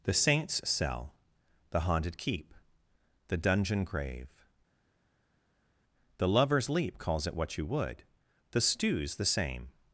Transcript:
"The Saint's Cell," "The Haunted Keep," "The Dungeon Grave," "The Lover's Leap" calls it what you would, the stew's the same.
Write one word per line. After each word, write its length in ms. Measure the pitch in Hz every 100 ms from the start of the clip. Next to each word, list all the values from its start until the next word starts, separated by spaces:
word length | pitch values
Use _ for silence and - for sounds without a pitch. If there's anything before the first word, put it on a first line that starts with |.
"The 100 | -
Saint's 540 | 95 - 147 - - -
Cell," 460 | - 76 60 64 _ _ _ _ _ _
"The 100 | -
Haunted 360 | 82 82 82 -
Keep," 360 | - 92 - - _ _ _ _ _ _ -
"The 100 | 87
Dungeon 460 | 95 98 95 104
Grave," 500 | 92 80 69 62 65 _ _ _ _ _ _ _ _ _ _ _ _ _ _ _ _ _ _ -
"The 100 | 92
Lover's 420 | 107 139 143 127
Leap" 280 | 160 151 -
calls 300 | - 80 80
it 60 |
what 240 | - 78 -
you 80 | 76
would, 380 | 143 67 60 - _ _ _ _
the 100 | 120
stew's 540 | - - 220 117 71 -
the 100 | 101
same. 440 | - 76 62 60 - _